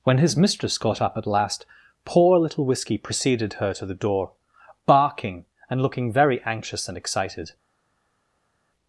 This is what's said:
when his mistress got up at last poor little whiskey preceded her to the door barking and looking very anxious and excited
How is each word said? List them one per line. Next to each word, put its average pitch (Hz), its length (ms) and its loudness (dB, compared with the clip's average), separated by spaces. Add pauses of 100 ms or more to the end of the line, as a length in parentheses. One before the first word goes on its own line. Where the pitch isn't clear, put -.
when 131 140 4
his 139 180 4
mistress 156 440 0
got 110 200 -2
up 104 160 -2
at 110 120 -6
last 101 400 -2 (380)
poor 175 340 6
little 156 260 -2
whiskey 120 320 -2
preceded 113 560 -2
her 101 200 -4
to - 120 -10
the 95 100 -8
door 98 360 -2 (560)
barking 139 580 2 (240)
and 127 120 -2
looking 123 300 -2
very 135 300 2
anxious 113 480 -8
and 90 80 -10
excited 92 540 -6 (1400)